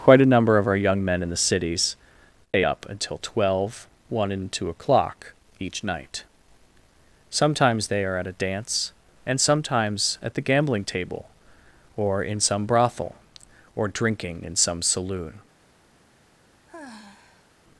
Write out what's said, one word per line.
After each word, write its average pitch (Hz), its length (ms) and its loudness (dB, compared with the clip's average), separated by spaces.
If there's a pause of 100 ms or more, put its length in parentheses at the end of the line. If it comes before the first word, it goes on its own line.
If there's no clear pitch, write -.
Quite 135 200 10
a 135 40 8
number 117 320 6
of 101 80 4
our 98 100 2
young 98 300 2
men 90 160 0
in 85 80 -4
the 85 80 -4
cities 87 580 0 (540)
stay 92 160 2
up 71 260 -2
until 104 320 -10
twelve, 98 600 0 (260)
one 104 240 -2
and 95 180 -6
two 90 200 -6
o'clock - 560 0 (340)
each - 240 -8
night. 82 400 -8 (1040)
Sometimes 139 580 2
they 101 180 -2
are 95 100 -2
at 90 100 -4
a 92 60 -8
dance, - 600 -4 (360)
and 131 140 -2
sometimes 117 840 0
at 120 120 -8
the 139 60 -2
gambling 135 440 0
table, - 400 -6 (720)
or 101 260 0
in 104 160 -4
some 104 260 0
brothel, 120 520 0 (580)
or 107 140 -2
drinking 90 580 -4
in 85 80 -10
some 87 260 0
saloon. 92 600 -4 (2500)